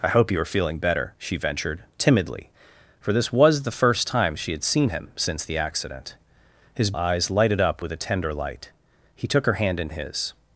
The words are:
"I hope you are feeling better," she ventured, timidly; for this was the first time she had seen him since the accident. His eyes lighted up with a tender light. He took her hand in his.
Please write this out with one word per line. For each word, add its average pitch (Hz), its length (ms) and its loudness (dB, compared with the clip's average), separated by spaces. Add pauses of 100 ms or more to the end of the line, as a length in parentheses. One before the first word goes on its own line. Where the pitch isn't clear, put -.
"I - 40 0
hope 117 240 4
you 90 80 2
are 80 60 0
feeling 82 340 -2
better," 76 380 -2
she - 200 -6
ventured, 76 460 -6 (140)
timidly; 92 520 2 (500)
for - 140 -2
this 117 180 0
was 143 320 6
the 120 80 -4
first - 360 2
time 92 280 0
she - 160 -6
had 78 120 -4
seen 147 260 2
him 82 260 -6
since 80 300 -4
the 80 120 -4
accident. 76 580 -6 (580)
His 104 200 0
eyes 87 380 0
lighted 104 280 4
up 85 240 2
with 82 100 -6
a 80 60 -6
tender 87 360 -2
light. 71 380 -8 (440)
He - 120 -6
took 139 180 2
her 113 80 2
hand 95 260 0
in 80 100 -4
his. 76 440 -8 (220)